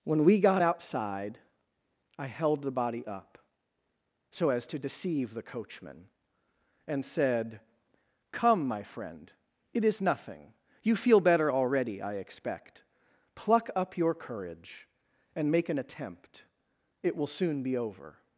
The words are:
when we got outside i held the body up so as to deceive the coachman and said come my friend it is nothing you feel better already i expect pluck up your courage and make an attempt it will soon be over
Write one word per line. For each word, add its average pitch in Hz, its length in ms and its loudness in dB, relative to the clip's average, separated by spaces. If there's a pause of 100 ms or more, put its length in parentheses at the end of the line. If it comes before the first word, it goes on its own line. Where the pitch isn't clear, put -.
when 156 220 2
we 202 140 8
got 185 240 6
outside 110 760 -2 (800)
i 139 100 -8
held 147 360 0
the 139 80 -2
body 120 340 -2
up 95 340 -12 (920)
so 165 180 0
as 123 200 0
to 151 100 -6
deceive 135 560 -4
the 113 80 -8
coachman 92 640 -14 (800)
and 139 180 -4
said 117 560 -2 (720)
come 208 360 2
my 107 160 -4
friend 92 500 -12 (400)
it 220 100 0
is 214 180 2
nothing 110 520 -4 (300)
you 226 120 4
feel 220 260 8
better 156 300 4
already 127 500 0
i 101 140 -4
expect - 680 -10 (500)
pluck 226 400 2
up 185 220 -2
your 165 180 2
courage 90 720 -10 (480)
and 151 160 0
make 165 180 2
an 151 100 -2
attempt - 640 -12 (580)
it 170 140 -2
will 147 100 -2
soon 151 360 -2
be 127 140 -2
over 95 420 -8 (180)